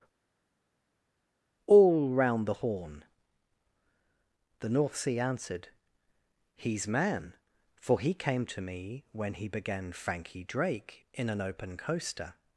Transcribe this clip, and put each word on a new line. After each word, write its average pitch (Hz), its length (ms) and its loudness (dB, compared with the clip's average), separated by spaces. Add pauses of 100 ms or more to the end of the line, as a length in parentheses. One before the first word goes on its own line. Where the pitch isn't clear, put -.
(1700)
(All 175 440 8
round 123 360 4
the 101 140 -2
Horn!) 87 460 -6 (1500)
The 113 80 -4
North 135 300 0
Sea 123 200 -2
answered: 120 520 -4 (880)
'He's 107 320 -4
man, 113 480 -2 (400)
For - 240 2
he 165 120 0
came 127 340 -2
to - 120 -10
me 92 540 -10
when 104 220 -6
he 101 120 -8
began 95 460 -6
Frankie 87 500 -8
Drake 131 680 -6
in 120 160 -4
an 104 100 -2
open 95 380 -8
coaster. - 560 -6 (220)